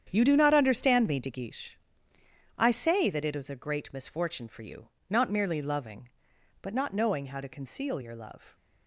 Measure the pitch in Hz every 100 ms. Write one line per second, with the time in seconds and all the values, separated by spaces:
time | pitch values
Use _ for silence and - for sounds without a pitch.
0 | - 196 240 285 294 294 269 240 269 247
1 | 208 139 - - 117 - - - _ _
2 | _ _ _ _ _ - 233 233 320 381
3 | 262 151 151 143 135 131 151 147 - 135
4 | - 165 170 - 117 - 107 - - _
5 | _ 220 254 208 196 156 143 147 117 104
6 | 123 _ _ _ _ _ 196 220 277 202
7 | 226 151 139 139 135 - 135 - 277 165
8 | 117 117 110 - - _ _ _